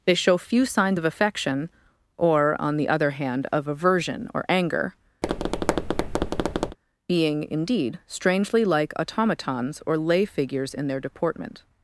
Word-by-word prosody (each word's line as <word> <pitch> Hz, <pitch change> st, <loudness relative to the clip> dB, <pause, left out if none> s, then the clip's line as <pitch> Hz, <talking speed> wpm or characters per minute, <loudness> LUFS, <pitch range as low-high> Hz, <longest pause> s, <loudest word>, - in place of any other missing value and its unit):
They 180 Hz, -, +7 dB
show 180 Hz, +1 st, +5 dB
few 240 Hz, +8 st, +2 dB
signs 195 Hz, -7 st, +2 dB
of 165 Hz, -, -3 dB
affection, 160 Hz, -4 st, 0 dB, 0.5 s
or 155 Hz, -3 st, +4 dB
on 150 Hz, 0 st, 0 dB
the 145 Hz, -, 0 dB
other 155 Hz, -2 st, +3 dB
hand 135 Hz, -2 st, -3 dB
of 150 Hz, -1 st, 0 dB
aversion 185 Hz, -, +1 dB
or -, -, -3 dB
anger, 175 Hz, -1 st, +1 dB, 2.1 s
being, 155 Hz, -3 st, +1 dB
indeed, 165 Hz, +3 st, -1 dB
strangely 200 Hz, +5 st, +2 dB
like 150 Hz, -6 st, +1 dB
automatons 155 Hz, -, -1 dB
or 160 Hz, +1 st, +1 dB
lay 170 Hz, +5 st, +3 dB
figures 135 Hz, -6 st, -3 dB
in 140 Hz, +1 st, -4 dB
their 135 Hz, 0 st, -2 dB
deportment. -, -, -5 dB
160 Hz, 130 wpm, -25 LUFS, 150-185 Hz, 2.1 s, They